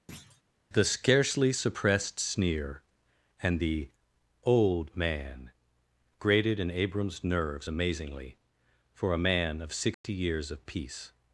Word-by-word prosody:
The - - +5
scarcely 135 0 +4
suppressed 100 -5 +1
sneer, 75 -8 -1 0.6
and 85 -3 +1
the 80 -4 -2 0.5
"old 95 -10 +3
man" 70 -7 -4 0.7
grated 105 +1 +4
in 90 -3 -2
Abram's 95 0 -2
nerves 80 -5 -2
amazingly, 80 -6 -4 0.5
for 95 +6 -2
a 85 +1 +1
man 85 -4 +1
of 80 -2 -9
sixty - - -3
years 85 -6 -3
of - - -12
peace. - - -9
85 Hz, 110 wpm, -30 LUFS, 80-100 Hz, 0.7 s, The